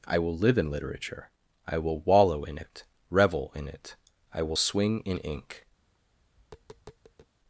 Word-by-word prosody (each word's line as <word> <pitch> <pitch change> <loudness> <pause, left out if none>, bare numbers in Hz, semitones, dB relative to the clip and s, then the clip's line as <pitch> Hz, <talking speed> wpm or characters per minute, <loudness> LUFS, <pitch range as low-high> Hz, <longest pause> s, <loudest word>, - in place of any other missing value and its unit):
I - - +1
will 85 0 -1
live 110 +8 +3
in 75 - 0
literature, 75 0 -9 0.4
I 80 - -3
will 80 -1 -3
wallow 95 -3 +5
in - - -10
it, - - -16 0.2
revel 95 0 +3
in 70 -1 -10
it; - - -15 0.4
I 80 - -5
will 80 0 -3
swing 105 +6 +1
in 90 -2 -5
ink!" 75 -1 -11
85 Hz, 145 wpm, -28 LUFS, 75-100 Hz, 0.4 s, wallow